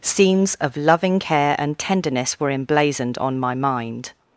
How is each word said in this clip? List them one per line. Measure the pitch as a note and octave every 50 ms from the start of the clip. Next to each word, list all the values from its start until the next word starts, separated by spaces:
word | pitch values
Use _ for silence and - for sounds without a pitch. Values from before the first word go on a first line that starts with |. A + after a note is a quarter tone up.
Scenes | - - - - G3 F#3+ F#3+ F#3+ G3 F#3+ -
of | _ - C#3 -
loving | D3+ D3 D#3 E3 E3 - F#3 F#3
care | F#3+ - - D#3+ D3 C#3+ C#3+ C#3+
and | - D3 D3 D3+
tenderness | - - - G3 F#3+ F3 D3+ C3 B2 B2+ - - _
were | D3+ C#3
emblazoned | C#3 C3+ C3+ - D3+ D3 D3 D3 C#3 - B2 B2 A#2+
on | - - C3+ C3 C3
my | B2+ B2 B2
mind. | B2+ C#3 C#3 C3 A#2+ A#2 A2+ A2+ A#2 B2+ - - _ _ _ _